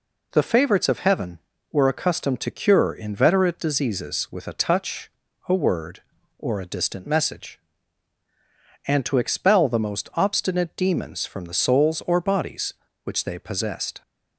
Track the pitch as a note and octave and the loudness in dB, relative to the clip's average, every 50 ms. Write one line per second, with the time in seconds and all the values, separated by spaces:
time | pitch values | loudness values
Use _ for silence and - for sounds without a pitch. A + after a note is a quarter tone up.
0 | _ _ _ _ _ _ - D3+ C#3 - - B3 C#4+ B3 G#3+ F3+ - - B2 - | _ _ _ _ _ _ 2 2 2 4 4 4 4 4 2 2 2 0 -2 2
1 | - G3 G3 C#3 F#2+ F2+ F2 - _ _ _ _ _ _ - D3 C3+ C3+ C3 - | 2 2 2 2 -2 -8 -8 -14 _ _ _ _ _ _ 0 2 2 2 2 0
2 | - F#3 D#3+ - - C#3+ C3 - - A#2+ - - - - G3+ E3+ G#2+ E2+ D2+ - | 0 0 0 0 0 -2 -2 0 -2 -6 -6 -2 4 4 6 6 4 2 -2 -6
3 | G#2 G#2+ G2+ G2+ B2 D#3 F#3+ F#3+ F#3+ F3 E3+ _ - D#3+ C#3+ - D3 A#2+ G2+ F#2 | -6 -6 0 4 4 4 6 4 2 0 0 _ -6 -4 -2 -2 -2 -2 -2 -4
4 | F2 D2 - - - _ A#2 F2+ - - E2+ - - - E3+ F#3+ - - - - | -6 -6 -6 -8 -8 _ -10 -8 -8 -8 -6 -4 0 2 2 2 0 -6 -10 -10
5 | - - _ _ _ _ _ _ _ - F#3 F#3+ D#3 A2+ F#2 E2 D#2+ E2 F#2+ - | -14 -16 _ _ _ _ _ _ _ 0 0 2 4 2 2 2 -4 -10 -12 -16
6 | _ _ _ _ _ _ _ _ - C3+ A2 G2 F#2+ F2+ - F#2 - - - F#2+ | _ _ _ _ _ _ _ _ -4 -2 -2 -2 -4 -4 -4 -4 -4 -4 -6 -8
7 | F#2+ D3 D3+ D#3+ - - - - - - - _ _ _ _ _ _ _ _ _ | -4 0 0 0 0 -2 -6 -10 -16 -18 -18 _ _ _ _ _ _ _ _ _
8 | _ _ _ _ _ _ _ _ _ _ _ _ _ _ _ _ _ - C#3+ C#3+ | _ _ _ _ _ _ _ _ _ _ _ _ _ _ _ _ _ 0 0 0
9 | B2+ - - B2+ A#2 - - - _ F#3 G#3+ G3 D#3 B2 A#2+ A2+ A2 G#2 G2+ - | 0 2 0 0 0 0 -6 0 _ 4 6 6 4 4 2 0 0 -2 -4 -6
10 | - - - E3 F#3 G3+ - - - F#3+ F3 F3+ F3 D#3+ _ - F#3 F#3+ F3+ B2 | -8 -6 -2 0 0 0 0 -2 -2 -2 -2 -2 -2 -4 _ -2 0 0 0 0
11 | D#2 C#2 F2 - - - - G2 F2 E2+ E2+ - - - B2+ C3+ D3 D#3 D#3+ - | -2 -6 -8 -10 -10 -8 -8 -10 -8 -6 -4 -2 2 2 4 4 4 2 0 -2
12 | - - F3 F3 F3 G3 G3 F#3 B2+ - - - - - - _ _ _ _ _ | -2 0 0 0 2 0 0 0 -2 -4 -6 -8 -10 -10 -10 _ _ _ _ _
13 | _ - G2 - - G2+ F2 F2 _ - G2+ F#2 A2 G#2+ F2 - - - - - | _ -6 -6 -4 -4 -4 -8 -8 _ -6 -4 -4 -4 -4 -4 -6 -8 -10 -10 -16
14 | _ _ _ _ _ _ _ | _ _ _ _ _ _ _